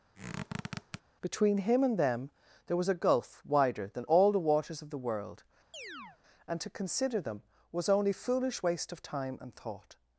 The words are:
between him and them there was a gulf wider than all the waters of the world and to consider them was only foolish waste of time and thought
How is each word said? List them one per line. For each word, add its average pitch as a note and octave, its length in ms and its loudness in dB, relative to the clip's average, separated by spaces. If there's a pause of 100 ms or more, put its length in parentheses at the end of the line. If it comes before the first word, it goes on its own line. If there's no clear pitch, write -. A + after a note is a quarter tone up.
(1200)
between G#3 360 2
him A#3 260 4
and A#3+ 140 2
them C3 320 0 (380)
there F3 100 2
was F3+ 100 0
a G3 60 2
gulf D#3+ 500 2
wider C3 440 2
than A#2+ 180 -8
all F#3 260 6
the G3+ 80 0
waters D#3 440 0
of D3+ 80 -14
the C#3+ 120 -6
world G#2 400 -4 (1040)
and E3 140 -4
to - 100 -8
consider A3 520 -2
them G#2+ 220 -6 (280)
was E3+ 160 -2
only G3+ 240 4
foolish B3 540 -2
waste E3+ 300 -2
of E3 100 -12
time C3 380 -6
and B2+ 120 -12
thought - 440 -10 (220)